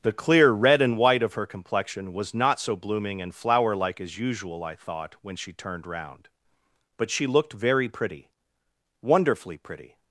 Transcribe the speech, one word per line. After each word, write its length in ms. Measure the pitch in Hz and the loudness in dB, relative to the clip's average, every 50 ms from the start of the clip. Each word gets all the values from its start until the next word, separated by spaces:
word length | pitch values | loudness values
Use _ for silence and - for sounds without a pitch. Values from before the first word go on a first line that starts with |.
| - | 0
The 80 | 113 | -2
clear 400 | 107 - - - 160 165 151 127 | -2 -2 2 4 6 8 8 6
red 300 | 113 104 113 131 147 139 | 6 6 6 6 6 6
and 160 | 135 123 117 | 4 2 2
white 240 | 110 120 127 127 123 | 4 4 4 4 4
of 140 | 113 107 - | 0 -2 -2
her 100 | 113 104 | -6 -8
complexion 640 | - - 98 90 - - 101 98 - - 98 98 95 87 | -8 -10 -16 -8 -2 -2 -2 -2 -2 -8 -10 -10 -8 -8
was 200 | 98 104 - - | -8 -8 -6 -2
not 260 | 113 123 139 131 - | 0 2 2 0 0
so 160 | - - 107 | -2 -6 -6
blooming 460 | 90 87 101 107 107 104 101 98 95 | -6 -4 -4 -4 -4 -4 -6 -6 -8
and 140 | 90 90 - | -8 -10 -12
flower 400 | - - 117 120 123 120 110 104 | -6 0 2 2 2 2 2 0
like 260 | 98 92 92 90 - | 0 -2 -2 -4 -6
as 160 | 95 85 82 | -12 -12 -8
usual, 460 | 98 117 127 120 101 101 87 85 85 85 | -6 -4 -4 -4 -6 -8 -10 -8 -8 -8
I 120 | 80 80 | -10 -10
thought, 400 | - - - 82 80 80 78 - _ | -10 -10 -10 -8 -8 -8 -12 -14 _
when 140 | - 101 92 | -14 -12 -12
she 180 | - - 95 85 | -10 -12 -14 -14
turned 320 | - - 98 90 85 78 | -12 -10 -10 -10 -8 -10
round; 420 | 87 85 85 80 73 65 - _ - _ _ _ _ _ _ _ _ _ _ _ _ _ | -10 -10 -10 -10 -12 -16 -20 _ -20 _ _ _ _ _ _ _ _ _ _ _ _ _
but 140 | - 113 110 | -6 -4 -4
she 160 | - - 147 | -2 -4 -2
looked 260 | 131 127 147 151 - - | 2 2 2 2 2 -8
very 340 | 104 110 123 131 135 127 | -2 0 2 2 2 0
pretty, 420 | 117 - - 117 98 82 71 - _ _ _ _ _ _ _ _ _ _ _ _ _ _ _ - | -2 -4 -6 -6 -6 -6 -12 -18 _ _ _ _ _ _ _ _ _ _ _ _ _ _ _ 2
Wonderfully 540 | 120 156 185 185 147 113 - - 92 82 | 4 4 6 6 2 0 0 -4 -14 -14
pretty. 400 | 73 _ - 82 76 64 64 _ _ _ _ | -14 _ -14 -14 -14 -14 -20 _ _ _ _